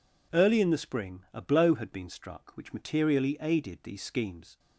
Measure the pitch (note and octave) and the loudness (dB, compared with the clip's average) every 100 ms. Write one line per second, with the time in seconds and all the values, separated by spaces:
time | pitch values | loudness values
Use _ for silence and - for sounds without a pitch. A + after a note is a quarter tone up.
0 | _ _ _ E3 G3+ A3+ F#3 D#3 - B2+ | _ _ _ 4 4 6 4 2 -2 -6
1 | F#2+ F#2 - A2 - D3+ E3+ D3 G#2+ F#2+ | -6 -12 -14 -14 2 4 4 2 -2 -8
2 | F2 - - E2 - - - A2 - D3+ | -12 -14 -16 -16 -16 -18 -12 -12 -4 0
3 | D#3 C#3 C3+ D3+ D#3 E3 G#2 F2 - G2+ | 2 2 0 -4 -2 -2 -2 -12 -12 -12
4 | - B2+ G#2+ E2+ D#2+ - _ | -6 -4 -4 -8 -18 -20 _